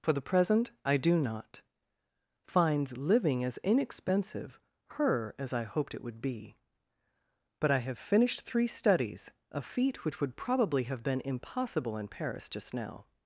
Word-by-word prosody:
For 155 - +3
the 140 - -2
present 190 - +3
I 140 +1 +4
do 170 +5 +4
not 110 -8 -4 0.8
finds 145 -7 +2
living 150 - +3
as 125 -1 -3
inexpensive 200 -3 0 0.3
her 245 - 0
as 135 -2 -5
I 120 -1 0
hoped 140 +7 -3
it - - -9
would 115 -2 -9
be; 115 -5 -6 1.0
but 150 -2 +3
I 135 - +5
have 130 0 -5
finished 235 - +3
three 235 -1 +1
studies - - +1 0.2
a - - -4
feat 260 +1 -1
which 155 - -3
would 135 -4 -2
probably 225 - +1
have 125 -1 -6
been 130 -1 0
impossible 130 - -3
in 105 -1 -6
Paris - - -6
just - - -7
now. - - -7
140 Hz, 160 wpm, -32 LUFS, 125-200 Hz, 1.0 s, I